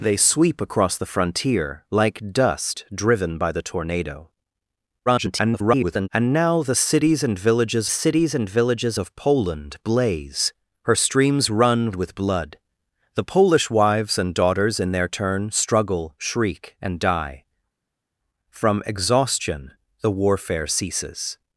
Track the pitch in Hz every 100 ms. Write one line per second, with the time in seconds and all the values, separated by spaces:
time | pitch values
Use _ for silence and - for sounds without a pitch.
0 | 104 101 - 151 170 - 101 - 92 -
1 | - - 87 85 135 110 73 71 _ 104
2 | 110 - 104 95 123 69 - - - 92
3 | 104 113 87 82 85 80 - 92 82 87
4 | 78 71 82 _ _ _ _ _ _ _
5 | 123 123 101 - 110 113 104 127 90 104
6 | 98 110 120 151 170 170 135 127 - 156
7 | 156 156 135 95 107 117 113 117 104 -
8 | 160 156 165 131 101 107 120 120 120 110
9 | 90 - 143 143 92 76 73 - 107 120
10 | 123 82 69 67 - _ _ _ - 110
11 | - 135 139 143 127 107 120 117 117 92
12 | 90 - 98 92 73 - _ _ _ _
13 | _ - - 185 196 160 - 110 104 107
14 | 107 - 92 87 90 92 107 107 92 92
15 | 90 - 98 98 104 - - 110 101 90
16 | 80 _ - 120 107 87 - _ 98 87
17 | 95 85 73 67 _ _ _ _ _ _
18 | _ _ _ _ _ - 113 101 - 101
19 | 92 123 131 - - 76 67 _ _ _
20 | 110 98 98 98 - 82 73 - 95 -
21 | 76 76 - - _